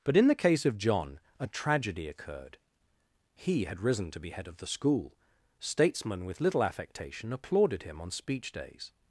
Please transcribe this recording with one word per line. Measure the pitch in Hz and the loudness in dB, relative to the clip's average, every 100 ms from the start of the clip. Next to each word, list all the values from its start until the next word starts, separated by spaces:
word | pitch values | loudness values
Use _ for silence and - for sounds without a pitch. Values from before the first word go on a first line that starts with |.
But | - 156 | 6 6
in | 262 | 8
the | |
case | 294 180 160 | 6 4 6
of | 147 104 | 4 2
John | 107 101 71 69 _ _ | 2 2 0 -12 _ _
a | 127 | -6
tragedy | - 151 147 107 85 78 | -4 0 0 0 -4 -8
occurred. | - - 71 65 - _ _ _ _ _ _ _ | -10 -10 -10 -12 -20 _ _ _ _ _ _ _
He | _ - 170 | _ -2 0
had | 87 87 | -2 -2
risen | 113 113 87 | 0 0 -2
to | 85 | -8
be | 82 | -10
head | 82 95 | -10 -12
of | 90 | -12
the | 90 | -8
school; | - 139 135 73 _ _ _ _ _ | 0 2 2 -2 _ _ _ _ _
statesmen | - - 160 - 117 95 | -6 2 2 2 -6 -4
with | 90 - | -6 -2
little | 170 147 | 0 2
affectation | 101 - 87 - 73 - 110 | 0 -2 -12 -10 -12 -10 -8
applauded | 127 - 190 202 98 | -8 0 2 4 2
him | 92 76 | -8 -10
on | 85 | -10
speech | - - 135 - | -8 -6 -6 -6
days. | - 67 65 - _ _ | -10 -12 -14 -18 _ _